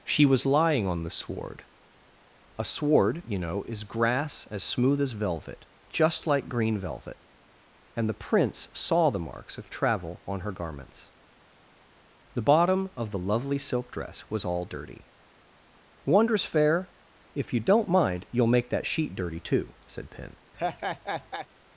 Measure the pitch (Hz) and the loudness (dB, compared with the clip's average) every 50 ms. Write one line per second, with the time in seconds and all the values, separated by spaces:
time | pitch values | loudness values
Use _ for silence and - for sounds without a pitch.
0 | _ - - - 147 135 135 123 - 135 139 151 165 165 156 123 101 95 87 85 | _ -2 4 4 6 6 6 4 4 2 2 4 4 2 2 2 2 0 0 0
1 | 82 82 - - - - 92 - - - - - - - _ _ - _ _ - | -2 -4 -6 -8 -8 -6 -6 -6 -6 -8 -10 -14 -16 -20 _ _ -20 _ _ -20
2 | _ - _ _ _ _ _ - - - - - 113 - - - 151 147 151 127 | _ -20 _ _ _ _ _ -20 -20 -16 -8 -4 -4 -4 -2 -2 2 4 6 6
3 | 98 107 139 170 - 120 107 92 87 82 85 101 - - 117 101 107 101 - 113 | 6 4 2 -2 -4 -4 -4 -2 -2 -2 -4 -4 -4 -6 -8 -8 -8 -6 0 0
4 | 117 117 123 131 151 147 - - - - 107 98 - - - - 120 135 143 143 | 2 2 2 0 -2 -4 -6 -10 -10 -8 -6 -6 -4 -2 0 2 2 2 4 2
5 | 143 131 117 101 107 95 85 76 - - - - - _ _ _ _ - - - | 0 -2 -2 -2 -2 -2 -2 -2 -6 -10 -12 -12 -16 _ _ _ _ -10 2 2
6 | 165 160 - - - 160 143 143 - - 123 120 110 110 110 101 95 82 67 57 | 2 2 2 -2 -2 0 0 0 0 -2 -2 0 2 2 0 -2 -2 -6 -8 -8
7 | - - - _ - _ - _ _ _ _ _ _ _ _ _ _ - - 117 | -10 -12 -14 _ -20 _ -20 _ _ _ _ _ _ _ _ _ _ -10 -4 -2
8 | 113 107 104 - - - 226 202 143 107 - - - - - - - - 165 175 | -2 -2 -2 -4 -2 2 2 4 4 2 0 -6 -10 -8 -8 -8 -2 0 2 4
9 | 165 151 110 92 85 76 - - - - - - 110 - - - 147 127 113 98 | 4 2 2 0 -4 -6 -8 -12 -12 -12 -12 -12 -12 -12 -6 -2 0 0 0 0
10 | 85 82 87 - - - 98 95 87 107 95 - 85 80 76 69 - - - - | -4 -8 -10 -10 -6 -6 -6 -4 -4 -6 -6 -6 -6 -6 -6 -10 -12 -14 -16 -18
11 | - - _ _ - _ _ _ _ _ _ _ _ _ _ _ _ _ _ _ | -18 -18 _ _ -20 _ _ _ _ _ _ _ _ _ _ _ _ _ _ _
12 | _ _ _ _ _ _ - 120 113 139 147 165 170 180 190 190 190 190 - 117 | _ _ _ _ _ _ -6 0 4 6 6 6 6 4 2 0 0 -4 -6 -6
13 | 117 104 107 92 90 98 104 117 135 139 143 135 - - 127 123 120 - - - | -6 -4 -4 -4 0 0 0 0 0 0 -2 -2 -2 -2 -2 -2 -4 -4 -8 -8
14 | 67 - - - - - 107 104 - 92 87 87 87 - - 71 78 - - - | -8 -8 -10 -14 -10 -6 -6 -4 -2 -2 -2 -2 -4 -6 -8 -10 -8 -10 -14 -16
15 | - - _ _ - _ _ _ _ _ _ _ _ _ _ - _ _ _ _ | -18 -20 _ _ -20 _ _ _ _ _ _ _ _ _ _ -20 _ _ _ _
16 | - 135 156 202 226 226 233 196 - - - 156 151 151 160 180 180 - _ _ | 0 4 4 4 4 4 2 0 0 0 2 4 4 4 2 0 -2 -8 _ _
17 | _ _ _ _ - - _ 151 127 - - 117 110 - 196 233 208 - 170 185 | _ _ _ _ -20 -10 _ -6 -4 0 -2 0 4 4 4 4 4 4 2 4
18 | 143 98 90 90 95 _ - 120 120 113 120 123 120 - - 87 69 - - - | 4 2 0 -2 -6 _ 2 2 4 6 4 4 2 2 -2 -2 -2 -2 -2 -2
19 | 156 - 92 - 92 85 82 85 - - 143 110 - - - - - - - - | -2 -2 -2 -6 -4 -4 -6 -8 -2 0 0 0 0 -2 -12 -20 -18 -14 -12 -12
20 | - - - - 62 - - - _ _ _ - 170 180 160 - - 196 165 - | -12 -12 -12 -12 -12 -14 -14 -18 _ _ _ -4 -4 -4 -4 -4 -6 -6 -6 -6
21 | - 202 175 156 - - - 170 - _ _ _ _ _ _ | -6 -6 -6 -6 -8 -10 -10 -10 -10 _ _ _ _ _ _